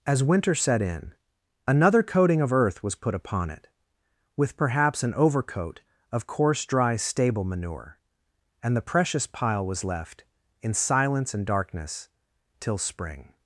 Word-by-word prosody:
As 140 Hz, -2 st, +2 dB
winter 185 Hz, +4 st, +3 dB
set 125 Hz, -6 st, +2 dB
in, 85 Hz, -5 st, -6 dB, 0.5 s
another 175 Hz, -, +6 dB
coating 180 Hz, -6 st, +4 dB
of 140 Hz, -3 st, 0 dB
earth 125 Hz, -8 st, +2 dB
was 100 Hz, -2 st, -4 dB
put 115 Hz, +3 st, -4 dB
upon 90 Hz, -3 st, -4 dB
it, -, -, -17 dB, 0.7 s
with 145 Hz, -3 st, -1 dB
perhaps 145 Hz, 0 st, +2 dB
an 120 Hz, -2 st, -1 dB
overcoat 140 Hz, -, 0 dB, 0.3 s
of 120 Hz, -1 st, -4 dB
coarse 150 Hz, -1 st, +1 dB
dry 125 Hz, -3 st, +2 dB
stable 120 Hz, -1 st, 0 dB
manure, 90 Hz, -3 st, -8 dB, 0.6 s
and 120 Hz, +1 st, 0 dB
the 115 Hz, -, 0 dB
precious 165 Hz, -2 st, 0 dB
pile 105 Hz, -5 st, -2 dB
was 95 Hz, -2 st, -5 dB
left 90 Hz, -4 st, -7 dB, 0.4 s
in 110 Hz, -, -3 dB
silence 135 Hz, +4 st, +2 dB
and 100 Hz, -2 st, -4 dB
darkness 90 Hz, -6 st, -4 dB, 0.5 s
till -, -, -4 dB
spring. 75 Hz, -6 st, -7 dB
120 Hz, 145 wpm, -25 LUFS, 95-145 Hz, 0.7 s, another